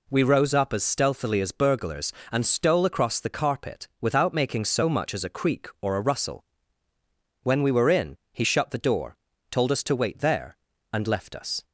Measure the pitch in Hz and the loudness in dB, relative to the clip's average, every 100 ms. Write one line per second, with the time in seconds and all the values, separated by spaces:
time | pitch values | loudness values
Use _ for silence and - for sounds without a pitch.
0 | _ 135 131 139 143 139 135 107 - - | _ 2 4 4 4 2 2 -2 -2 0
1 | 139 131 117 104 95 - 139 131 87 73 | 0 0 0 0 0 0 2 2 -2 -6
2 | 73 - - 120 117 - 165 170 180 - | -8 -10 -6 -4 -2 0 2 2 2 0
3 | 120 - - - 147 135 - - - _ | -2 -2 -8 -2 -2 -2 -8 -14 -20 _
4 | 113 135 175 160 135 117 104 - 160 127 | 0 2 0 0 -2 -2 -2 0 2 0
5 | - 98 92 - 170 120 - - 98 98 | -2 -6 -8 -2 -2 -2 -10 -6 -2 0
6 | 107 - - 62 _ _ _ _ _ _ | 0 -2 -6 -10 _ _ _ _ _ _
7 | _ _ _ _ 127 135 139 120 123 175 | _ _ _ _ 0 2 4 4 4 2
8 | 80 64 _ - 117 151 - 120 135 98 | 0 -10 _ -4 0 0 -2 -2 0 0
9 | 64 _ _ _ _ 127 123 139 - 127 | -4 _ _ _ _ 0 0 0 0 0
10 | 113 - 147 113 65 _ _ _ _ 110 | 0 0 0 0 -6 _ _ _ _ -4
11 | 107 104 - - - - _ | -2 -2 -4 -14 -8 -10 _